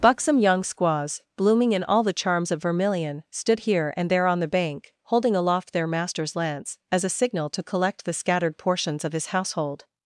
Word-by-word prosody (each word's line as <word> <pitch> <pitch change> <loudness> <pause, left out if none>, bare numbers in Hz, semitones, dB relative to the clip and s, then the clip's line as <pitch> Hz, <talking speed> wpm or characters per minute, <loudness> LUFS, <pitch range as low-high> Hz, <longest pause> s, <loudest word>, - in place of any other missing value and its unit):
Buxom 255 +5 +5
young 185 -3 +4
squaws, 155 -6 -1 0.2
blooming 220 +4 +4
in 185 -2 0
all 205 +5 +4
the 205 -4 +1
charms 175 -1 0
of 170 - -1
vermilion, 170 -3 -1
stood 225 -1 +1
here 180 -10 0
and 175 -1 -2
there 180 0 +3
on 180 -1 +3
the 165 - -1
bank, 160 -4 -3
holding 235 -2 +2
aloft 180 0 0
their 170 -3 0
master's 165 -1 -3
lance, 155 -5 -4
as 185 0 +2
a 190 - 0
signal 175 - -1
to 185 - -4
collect 185 +2 -2
the 175 - -3
scattered 170 -1 0
portions 170 -4 -1
of 160 - -4
his 160 -1 -3
household. 170 -7 -3
180 Hz, 195 wpm, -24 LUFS, 165-195 Hz, 0.2 s, Buxom